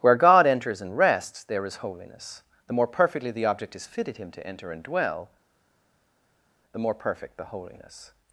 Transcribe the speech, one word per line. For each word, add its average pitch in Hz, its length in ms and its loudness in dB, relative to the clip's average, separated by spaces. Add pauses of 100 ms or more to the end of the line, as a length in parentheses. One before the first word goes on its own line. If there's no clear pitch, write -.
Where 123 140 8
God 175 300 8
enters 123 360 0
and 98 160 -10
rests, 143 460 0
there 98 220 -6
is 95 120 -10
holiness: 95 680 -14 (240)
the 120 60 -6
more 120 160 2
perfectly 135 440 -2
the 110 140 -4
object 104 300 -4
is 90 120 -14
fitted 220 300 -8
Him 92 160 -14
to - 120 -16
enter 92 280 -12
and 82 100 -12
dwell, 113 480 -6 (1400)
the 113 80 -10
more 113 140 -2
perfect - 420 -6
the 82 100 -12
holiness. - 680 -18 (180)